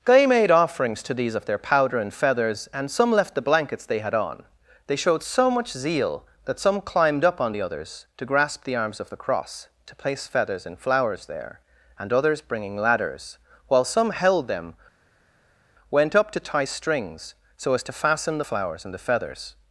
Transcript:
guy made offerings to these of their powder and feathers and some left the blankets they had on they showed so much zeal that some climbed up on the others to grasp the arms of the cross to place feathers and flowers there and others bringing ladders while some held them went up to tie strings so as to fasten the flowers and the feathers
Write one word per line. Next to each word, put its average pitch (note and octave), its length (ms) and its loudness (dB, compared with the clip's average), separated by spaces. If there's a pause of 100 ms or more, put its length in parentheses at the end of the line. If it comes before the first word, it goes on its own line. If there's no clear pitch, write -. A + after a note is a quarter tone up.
guy C4+ 220 8
made A#3 240 4
offerings D#3 540 2
to - 100 -6
these A#2+ 220 -2
of G#2 100 -4
their G#2 140 -2
powder C3+ 400 2
and G2+ 120 -4
feathers A#2 640 0
and C#3 160 -6
some A#3+ 220 2
left G#3 240 2
the C#3 60 0
blankets C#3+ 440 0
they A2 140 -2
had G#2+ 160 -4
on F#2 280 -2 (440)
they C#3 80 0
showed D#3+ 260 2
so B3+ 300 2
much A#3+ 200 -2
zeal B2+ 540 -2 (200)
that C3 140 -4
some G3 220 0
climbed D3+ 420 2
up F3 160 2
on A2+ 140 -2
the G#2 100 -4
others D#2+ 460 -8 (100)
to C3+ 80 -8
grasp C#3+ 380 0
the B2+ 140 -4
arms G#2+ 240 -4
of - 80 -8
the G2+ 80 -12
cross - 500 -4 (200)
to - 100 -20
place C#3 320 -6
feathers G2+ 360 -2
and F2 140 -12
flowers C3 460 -2
there C#2+ 340 -12 (400)
and G2+ 140 -4
others D3 280 2
bringing G#2 360 -6
ladders G#2 600 -2 (280)
while B2+ 160 4
some A3+ 280 0
held F3 360 2
them E2+ 280 -6 (1160)
went D3+ 240 2
up G#3 160 4
to - 80 -4
tie C#3+ 260 -2
strings A#2 720 -4 (240)
so C3+ 160 0
as B2 80 2
to - 120 -10
fasten D#3 440 0
the D3 80 -4
flowers F#2+ 420 -4
and F#2+ 80 -10
the F#2 60 -10
feathers - 560 -4 (160)